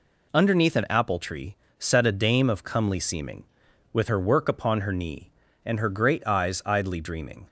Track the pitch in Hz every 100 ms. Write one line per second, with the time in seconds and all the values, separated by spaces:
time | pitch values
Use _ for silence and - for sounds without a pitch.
0 | _ _ _ 151 196 180 165 127 101 110
1 | - 90 - 78 73 - _ _ - 123
2 | 120 101 110 123 131 101 - 117 107 92
3 | - 87 67 50 - _ _ _ _ 117
4 | 110 101 92 151 156 - 117 107 98 92
5 | 85 71 - _ _ _ - 110 110 95
6 | 120 160 113 98 90 92 - 104 95 87
7 | 80 80 67 57 -